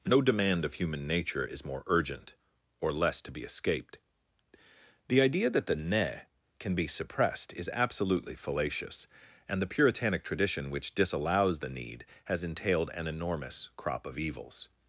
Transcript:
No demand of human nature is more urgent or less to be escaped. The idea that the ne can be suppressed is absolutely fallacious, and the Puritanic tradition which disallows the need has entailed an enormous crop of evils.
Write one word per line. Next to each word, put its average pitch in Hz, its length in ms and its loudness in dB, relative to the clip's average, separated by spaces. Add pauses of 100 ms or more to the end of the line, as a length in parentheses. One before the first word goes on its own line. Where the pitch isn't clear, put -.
No 135 160 6
demand 98 440 4
of 73 100 -4
human 76 300 -2
nature 78 400 0
is 67 180 -10
more 69 220 -6
urgent 76 500 0 (440)
or 80 120 0
less 78 300 0
to - 100 -10
be 64 120 -8
escaped. - 560 -4 (1080)
The 127 140 6
idea 175 300 4
that 165 160 0
the 80 80 2
ne 80 480 0 (340)
can 98 160 -2
be 87 140 2
suppressed - 680 -2
is 85 180 -6
absolutely 98 640 0
fallacious, - 760 -4 (400)
and 95 140 0
the 92 60 0
Puritanic 117 560 2
tradition 76 480 -2
which 71 240 -6
disallows 90 640 2
the 67 120 -8
need 60 360 -10 (200)
has 87 180 -2
entailed 82 500 0
an 82 140 -6
enormous 80 680 -4
crop - 300 -6
of 69 120 -8
evils. 69 520 -8 (200)